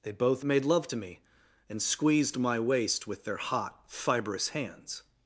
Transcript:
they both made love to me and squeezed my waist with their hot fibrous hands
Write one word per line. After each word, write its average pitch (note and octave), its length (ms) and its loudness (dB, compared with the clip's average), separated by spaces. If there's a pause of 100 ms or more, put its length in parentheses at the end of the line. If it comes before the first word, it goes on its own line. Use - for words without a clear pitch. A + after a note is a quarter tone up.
they G#2+ 80 -6
both B2+ 340 2
made C#3 220 4
love D#3+ 220 2
to A#2+ 100 -6
me F#2 240 -8 (480)
and G#2+ 120 -6
squeezed D3+ 560 2
my B2 220 0
waist A#2 480 0
with G2+ 180 -8
their G2+ 120 -4
hot - 500 -4
fibrous G#2+ 600 -2
hands - 540 -8 (240)